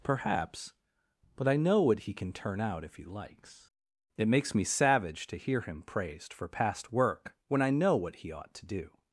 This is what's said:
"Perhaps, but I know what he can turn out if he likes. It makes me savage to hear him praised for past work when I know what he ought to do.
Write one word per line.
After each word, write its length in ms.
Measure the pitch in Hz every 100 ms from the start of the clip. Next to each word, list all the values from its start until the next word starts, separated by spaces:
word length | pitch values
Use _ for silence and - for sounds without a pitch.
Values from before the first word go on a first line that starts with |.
"Perhaps, 680 | - 135 - - 82 - - _ _ _ _ _ _
but 120 | - 131
I 100 | 143
know 240 | 165 214
what 200 | 147 107
he 120 | -
can 200 | - 92
turn 260 | - 110 98
out 220 | 110 85
if 120 | 80
he 80 | -
likes. 680 | 85 101 92 - - - - _ _ _ _ -
It 100 | 110
makes 260 | 131 -
me 100 | 107
savage 640 | 92 - 139 131 90 76 -
to 100 | 85
hear 240 | - 131
him 200 | - 78
praised 520 | - 107 87 76 -
for 140 | - 87
past 440 | - 110 - -
work 440 | 117 123 - - _ _
when 140 | 139
I 80 | 135
know 260 | 143 190
what 220 | 135 85 -
he 140 | -
ought 220 | 76 -
to 100 | -
do. 340 | 85 95 - _ _